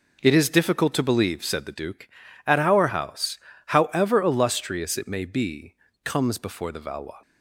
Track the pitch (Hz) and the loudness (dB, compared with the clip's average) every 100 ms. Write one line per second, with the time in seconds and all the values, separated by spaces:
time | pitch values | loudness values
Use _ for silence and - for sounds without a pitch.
0 | _ _ 135 151 147 170 165 165 151 - | _ _ 6 6 4 2 2 0 2 2
1 | 131 120 98 80 - 78 67 73 80 - | 2 2 2 0 -6 -6 -6 -10 -10 -10
2 | - - - - - 147 156 202 156 87 | -20 -20 -20 -10 0 2 4 2 2 -2
3 | 71 - - - - - - 151 156 165 | -6 -8 -10 -10 -20 -20 2 2 2 0
4 | 196 226 185 123 120 - - 90 82 - | 0 2 2 2 0 -2 -6 -6 -4 -6
5 | - 98 90 127 101 76 92 _ _ _ | -6 -6 -4 -4 -4 -6 -16 _ _ _
6 | - 147 127 107 95 - 85 80 73 71 | -6 -2 0 -2 -8 -8 -8 -8 -10 -10
7 | 73 - _ _ | -12 -18 _ _